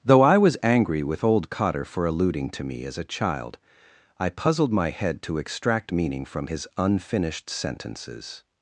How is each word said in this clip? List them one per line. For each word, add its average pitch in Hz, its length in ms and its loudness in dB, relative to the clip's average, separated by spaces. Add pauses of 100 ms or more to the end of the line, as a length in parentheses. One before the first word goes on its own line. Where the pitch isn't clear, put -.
Though 131 200 8
I 160 160 8
was 190 240 4
angry 98 400 2
with 76 200 -4
old 110 280 2
Cotter 76 340 -2
for 87 220 -2
alluding 80 440 0
to - 120 -10
me 65 220 -8
as 65 120 -10
a 85 60 -8
child, 67 560 -6 (600)
I 92 100 0
puzzled 151 440 0
my 90 160 2
head 82 340 -4
to 80 140 -4
extract 113 560 -4
meaning 71 320 -2
from 73 240 -8
his 80 220 -8 (100)
unfinished 95 720 -2
sentences. - 960 -10 (180)